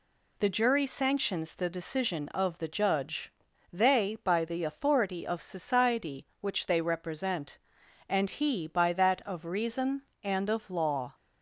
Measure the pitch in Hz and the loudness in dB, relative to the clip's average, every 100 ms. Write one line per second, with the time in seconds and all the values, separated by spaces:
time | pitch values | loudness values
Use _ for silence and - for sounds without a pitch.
0 | _ _ _ _ 202 202 233 277 277 - | _ _ _ _ -2 2 2 2 0 0
1 | 269 277 - 175 160 - 180 180 - 262 | 0 0 0 -2 -4 -4 -4 -4 -4 -2
2 | 240 165 147 - 190 170 160 180 202 156 | 0 -2 -4 -2 -2 -2 -6 0 2 2
3 | 143 - - _ _ _ _ 175 240 269 | -2 -8 -10 _ _ _ _ 2 4 4
4 | 202 220 - 170 165 170 156 - 285 285 | 2 -2 2 2 2 -2 -2 0 2 4
5 | 196 180 - 175 - 185 - 247 254 233 | 2 -2 -4 -4 -4 -8 0 2 2 0
6 | 160 135 - _ 202 - - 170 165 165 | -4 -8 -12 _ -4 -4 0 2 2 -2
7 | 165 156 190 175 143 - _ _ - - | -4 -4 -2 -2 -6 -14 _ _ -20 -20
8 | - 196 196 - 302 220 160 175 175 175 | -2 0 0 0 0 0 -2 2 2 4
9 | 185 185 - 175 165 190 226 240 262 277 | 2 2 -4 -6 -4 -2 -2 0 -2 -2
10 | _ _ 202 190 196 220 - 180 156 139 | _ _ -2 -2 0 -2 -2 0 0 0
11 | 127 - _ _ | -4 -12 _ _